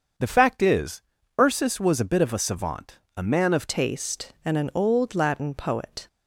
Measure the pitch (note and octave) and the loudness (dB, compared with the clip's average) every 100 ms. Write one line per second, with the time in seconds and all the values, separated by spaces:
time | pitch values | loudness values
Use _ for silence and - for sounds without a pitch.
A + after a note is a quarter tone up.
0 | _ _ B2 B3 B3+ - F#3+ G2 C#2+ - | _ _ 0 4 4 4 2 2 0 -10
1 | _ _ _ - C4+ - C4 - F#3+ D#3 | _ _ _ 2 2 2 -4 0 0 2
2 | G2+ F3+ C#3+ A2 - F#2 F2 C2+ - - | 0 2 2 0 -4 -4 -4 -6 -12 -20
3 | _ - F#2 D#3 F3+ E3 - - C3 - | _ -6 -2 0 2 0 -2 -4 -4 -4
4 | - - - _ E3 D#3 D3 F3 G#3 A#3+ | -8 -10 -12 _ -4 -2 -2 -2 0 0
5 | B3 F#3 D3+ C#3+ D3 C#3 - A#2 - - | 0 -2 -2 -2 -6 -6 -4 -4 -6 -14
6 | - _ | -18 _